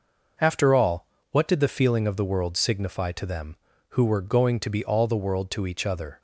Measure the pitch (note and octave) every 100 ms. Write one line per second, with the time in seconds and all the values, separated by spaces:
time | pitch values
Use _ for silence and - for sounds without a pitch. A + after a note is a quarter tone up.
0 | _ _ _ _ D#3+ - C#3 C3+ G2+ F2
1 | _ _ _ C#3+ D#3+ E3 C#3 - B2+ A#2
2 | G#2+ G2+ G2 F#2+ F2 F2 - G2+ G2 -
3 | F2+ F2 F#2 E2+ D2+ - _ _ _ -
4 | A#2 G#2 F#2+ B2 B2 A#2+ G#2+ G#2 G#2 G#2+
5 | A#2 A2 G2 F#2+ F#2+ - F#2+ F2+ G#2 F2+
6 | D#2 -